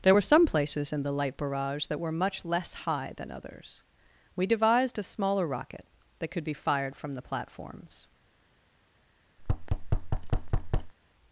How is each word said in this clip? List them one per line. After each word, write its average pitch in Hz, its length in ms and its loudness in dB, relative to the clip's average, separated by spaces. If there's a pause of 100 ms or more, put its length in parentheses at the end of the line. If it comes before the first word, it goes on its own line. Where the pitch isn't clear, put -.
There 190 120 8
were 202 80 8
some 320 240 8
places 147 480 0
in 143 100 -2
the 143 80 -2
light 143 240 -2
barrage 139 520 -4
that 147 120 -4
were 165 120 -2
much 175 340 -2
less 170 280 -2
high 139 440 -4
than - 140 -8
others. - 520 -10 (520)
We 185 100 2
devised 226 520 4
a 202 60 -4
smaller 196 420 0
rocket 135 400 -6 (340)
that 160 120 -6
could 156 140 -4
be 151 80 -2
fired 139 420 -2
from 143 200 -8
the 127 60 -8
platforms. - 840 -8 (3250)